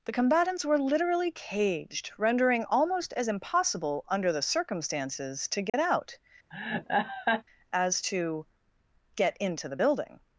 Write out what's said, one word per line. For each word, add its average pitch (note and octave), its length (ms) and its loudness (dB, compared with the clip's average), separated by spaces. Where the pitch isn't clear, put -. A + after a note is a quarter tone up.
The A3+ 160 -2
combatants E4 460 4
were D4 140 4
literally F4 500 2
caged, G3 880 -4
rendering A#3+ 480 2
almost E4 480 0
as B3 140 -2
impossible G3 800 0
under F#3 240 2
the D3+ 100 0
circumstances C#3+ 1080 -4
to - 120 -2
get G3 180 0
out, D#4 380 0
as F#3 300 0
to D#3+ 320 -2
get F3+ 220 0
into F3 320 -4
the C3+ 100 -8
building. A3 440 0